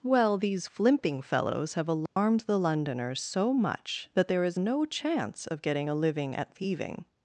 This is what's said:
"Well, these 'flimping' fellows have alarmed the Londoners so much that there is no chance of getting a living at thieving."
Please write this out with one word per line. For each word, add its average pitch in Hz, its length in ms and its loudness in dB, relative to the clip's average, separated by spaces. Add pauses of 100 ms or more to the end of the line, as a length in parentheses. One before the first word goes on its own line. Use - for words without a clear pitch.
"Well, 233 360 4
these 196 260 0
'flimping' 196 600 2
fellows 127 500 0
have 160 160 -2
alarmed 196 560 0
the 208 120 2
Londoners 147 600 0
so 208 320 -2
much - 640 -2
that 185 160 2
there 180 160 2
is 175 120 -2
no 247 300 0
chance 294 640 -4
of 156 160 -6
getting 147 260 0
a 147 60 0
living 151 420 0
at - 180 -6
thieving." - 520 -6 (180)